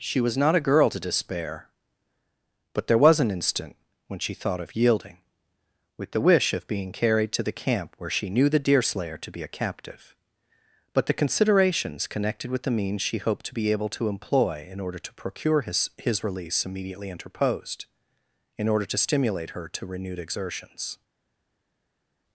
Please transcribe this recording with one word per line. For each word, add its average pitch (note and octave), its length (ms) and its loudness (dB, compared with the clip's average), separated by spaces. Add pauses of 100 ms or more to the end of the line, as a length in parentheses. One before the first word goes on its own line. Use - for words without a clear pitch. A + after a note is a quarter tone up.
She - 160 0
was A#2+ 160 2
not D3 200 4
a D3 120 2
girl C#3+ 220 6
to G2 100 -4
despair, E2 680 -6 (1040)
but - 140 -2
there A#2 100 6
was D3+ 220 8
an B2 100 2
instant E2+ 460 -4 (320)
when G2 100 -6
she - 160 -6
thought F#2 260 -2
of E2+ 160 -10
yielding, A2 440 2 (760)
with - 140 -8
the A2+ 160 -2
wish E3 300 4
of F2+ 100 -6
being G2 260 -4
carried A2 420 2
to A2+ 100 -2
the G#2+ 80 -2
camp G#2 480 -2
where F2 100 -6
she F#2+ 220 -4
knew C3 180 6
the D3 80 2
Deerslayer A2+ 600 0
to - 120 -12
be F2 120 -8
a D2+ 100 -10
captive; - 640 -8 (760)
but C3 120 2
the - 160 0
considerations F#3 840 2
connected G#2+ 420 -4
with B2+ 140 -4
the B2 140 2
means G2+ 260 -2
she - 160 -2
hoped G#2+ 260 -2
to - 80 -10
be G#2+ 180 0
able G#2 180 0
to - 180 -2
employ G2 600 0
in F#2+ 120 -10
order F2+ 180 -4
to - 160 -12
procure D3+ 480 0
his - 380 -4
his - 240 -2
release F#2 420 -4
immediately F#2+ 460 -6
interposed, - 760 -4 (720)
in G#2+ 100 0
order G#2+ 200 2
to - 100 -4
stimulate G#2+ 540 -2
her E2+ 180 -10
to - 160 -10
renewed F#2 320 -6
exertions. - 800 -8 (1400)